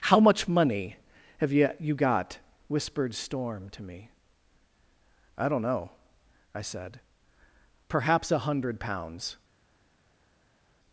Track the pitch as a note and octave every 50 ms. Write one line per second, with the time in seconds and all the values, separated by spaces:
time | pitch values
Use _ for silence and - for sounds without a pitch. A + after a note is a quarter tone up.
0 | - - F#3+ G#3+ A3 G#3+ G3+ - - - E3+ F3 E3 C3+ G#2+ G2+ F#2 F2+ - -
1 | _ _ _ - - - _ - D#3 C#3 C#3 C#3+ C#3+ C3+ - - D#3+ D3+ D3 C3+
2 | C#3+ C3 A#2 F#2+ F#2 - - - - _ _ _ _ - C#3+ D3 - - - D#3
3 | C3+ B2 A2 - - - D3 C3 B2+ A#2 A2 G2 F#2+ G2 - - G#2 F#2 F2 F2+
4 | A2 A#2+ _ _ _ _ _ _ _ _ _ _ _ _ _ _ _ _ _ _
5 | _ _ _ _ _ _ _ - A2+ C#3+ D3+ B2 A2 A#2+ C3 G2+ F2 - - _
6 | _ _ _ _ _ _ _ _ _ _ - G#2 G2+ - - F#2+ F2+ F#2+ A#2+ B2+
7 | _ _ _ _ _ _ _ _ - _ _ _ _ _ _ _ _ _ - D3+
8 | A#2 D3+ E3 E3 - - E3+ C3+ G#2+ D3+ D3 C#3 B2+ B2 A2+ G#2+ - - G2+ F#2
9 | E2 D#2+ E2 F2 - - - _ _ _ _ _ _ _ _ _ _ _ _ _
10 | _ _ _ _ _ _ _ _ _ _ _ _ _ _ _ _ _ _